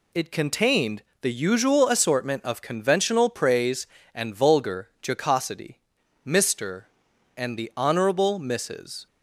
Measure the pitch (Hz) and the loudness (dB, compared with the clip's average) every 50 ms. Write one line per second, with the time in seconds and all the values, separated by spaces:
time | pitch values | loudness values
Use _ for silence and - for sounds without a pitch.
0 | _ _ _ 170 160 - - 165 151 147 - - 214 247 277 202 131 107 107 104 | _ _ _ -4 -4 -2 -2 -2 -2 -2 0 0 2 2 2 2 0 -2 -6 -10
1 | _ _ _ _ - 131 120 120 147 180 240 233 240 269 277 294 262 247 240 - | _ _ _ _ -4 -4 -2 0 0 0 2 2 2 2 4 4 4 4 4 2
2 | - 180 147 127 127 135 139 131 - 127 117 - - - 123 110 107 135 147 190 | 2 2 2 2 0 -2 -6 -6 -4 -6 -8 -8 -8 -10 -10 -4 2 2 2 2
3 | - - 226 233 240 233 - - 156 131 123 123 120 123 131 - - _ _ - | 2 0 2 2 2 2 0 0 2 2 4 4 2 0 -2 -4 -8 _ _ -20
4 | _ _ _ 113 117 113 101 98 131 151 160 147 120 107 92 92 95 _ _ _ | _ _ _ -8 -8 -8 -2 2 4 6 6 4 2 -2 -8 -8 -10 _ _ _
5 | - - 127 - - 151 135 165 - - 104 - - - - _ _ _ _ _ | -6 -6 -6 -4 0 0 0 0 0 -6 -10 -12 -12 -20 -20 _ _ _ _ _
6 | _ _ _ _ _ 127 156 196 190 - - - 110 98 92 95 _ _ _ _ | _ _ _ _ _ 0 2 2 2 2 -2 -4 -6 -10 -10 -12 _ _ _ _
7 | _ _ _ _ _ _ _ - 123 123 117 113 113 - _ 127 131 147 160 180 | _ _ _ _ _ _ _ -8 -8 -6 -6 -6 -8 -8 _ -2 0 2 2 4
8 | 185 196 190 180 196 196 202 196 143 123 120 110 - - - - - - - - | 2 2 2 2 0 0 0 -4 -4 -4 -4 -4 -4 -8 -12 -12 -12 -14 -16 -16
9 | - _ _ _ | -16 _ _ _